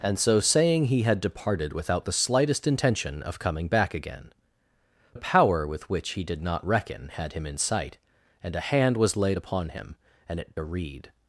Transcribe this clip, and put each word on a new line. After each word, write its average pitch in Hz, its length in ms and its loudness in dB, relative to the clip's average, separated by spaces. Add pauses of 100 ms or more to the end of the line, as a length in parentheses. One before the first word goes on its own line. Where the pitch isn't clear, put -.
And 101 160 0
so 110 220 4
saying 160 460 4
he 123 180 2
had 107 180 2
departed 90 520 -2
without 85 320 -2
the - 60 -2
slightest 135 540 0
intention 113 560 0
of - 180 -8
coming 82 280 -2
back 95 260 2
again. - 400 -10 (800)
A - 40 -20
Power 90 500 4
with 76 220 -6
which 87 220 -2
he 92 140 -4
did 82 180 -4
not 85 240 -2
reckon - 480 0
had 80 180 -6
him 78 140 -6
in 71 100 -8
sight; 80 420 -2 (460)
and 85 100 -6
a 85 60 -2
Hand 131 380 2
was 110 180 4
laid 98 220 2
upon 90 340 -4
him, - 260 -12 (320)
and 85 120 -4
it - 180 -12
a 80 60 -4
reed. 78 460 -8 (200)